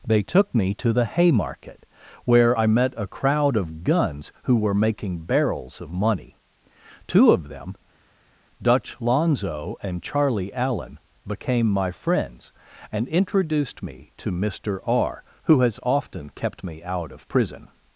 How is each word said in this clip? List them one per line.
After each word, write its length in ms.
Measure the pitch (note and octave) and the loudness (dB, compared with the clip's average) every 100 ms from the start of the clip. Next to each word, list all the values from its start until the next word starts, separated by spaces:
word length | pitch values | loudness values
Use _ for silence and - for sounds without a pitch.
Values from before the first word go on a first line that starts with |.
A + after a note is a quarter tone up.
They 180 | A#2 A2 | 2 0
took 320 | - F3+ G3+ | 4 2 2
me 180 | A2+ F#2+ | 0 0
to 180 | G2+ A#2 | 0 0
the 120 | A2+ | 0
Haymarket, 800 | A#2+ - F3 B2+ C#2 - - A2 - _ - - | -2 2 4 2 0 -8 -16 -20 -20 _ -20 -8
where 340 | - A#2+ A#2+ A2+ | 2 4 6 4
I 100 | A2 | 4
met 280 | A2 B2+ A#2+ | 4 2 -2
a 120 | G2+ | -8
crowd 480 | - C3+ D3+ C#3+ A#2 | -2 0 2 0 0
of 260 | E2+ D#2+ | -4 -4
guns 480 | F#2 F3 G#2 D2 - _ | 0 0 0 -4 -12 _
who 100 | - | 0
were 200 | A#2+ G#2 | 2 2
making 500 | G2+ A2 G#2+ G2+ F2 | 2 0 0 -6 -6
barrels 560 | E2 C3+ C#3 D#2 C2+ - | -2 0 0 -2 -8 -12
of 100 | D#2 | -8
money. 500 | F2+ G#2+ F#2+ - _ _ _ _ _ - - - | -2 0 0 -6 _ _ _ _ _ -20 -20 0
Two 240 | F#3 B3+ | 4 6
of 160 | A2 C#2+ | 4 0
them, 280 | C#2 F#2 G2 _ _ _ _ _ _ _ _ | -12 -12 -12 _ _ _ _ _ _ _ _
Dutch 340 | A#2+ B2+ - - | 0 0 0 -6
Lonzo 720 | A#2 C3 E3+ B2+ G2 D#2 E2 - | 0 2 2 0 -2 -4 -8 -6
and 200 | G2 F2 | -4 -6
Charlie 500 | - C#3+ C#3+ A2 F#2+ | -4 0 0 0 -4
Allen, 480 | B2+ C3 G#2 A#1+ C#2+ _ _ - | -4 -2 -2 -6 -14 _ _ -8
became 400 | G#2 - B2 A2+ | -6 0 2 2
my 240 | G2 F#2 | 2 0
friends, 600 | F2+ - F3 E2 B1 - _ - - - | -2 -2 -2 -2 -10 -20 _ -20 -20 -8
and 160 | G#2 B2+ | -6 0
introduced 720 | E3 F#3+ G3 D#3+ D3+ C#3+ - | 0 2 0 0 -2 -2 -6
me 300 | D#2+ C2 - - | -10 -10 -18 -8
to 140 | A2 | -4
Mister 500 | F2 G#2 - G#2+ F#2+ - | 0 -2 -2 -6 -4 -2
R, 360 | B2 D#2+ A#1 _ _ | 0 0 -4 _ _
who 160 | - D3 | 2 4
has 220 | B2 - | 4 0
often 460 | B2 C#3 - - A2 | -2 -2 -2 -10 -10
kept 340 | - A2 - | -6 -8 -6
me 220 | F2+ D#2 | -10 -8
out 260 | F2 F#2 D#2+ | -6 -4 -6
of 180 | - - | -12 -2
prison. 400 | C3+ G2+ - - _ _ | 0 0 -4 -18 _ _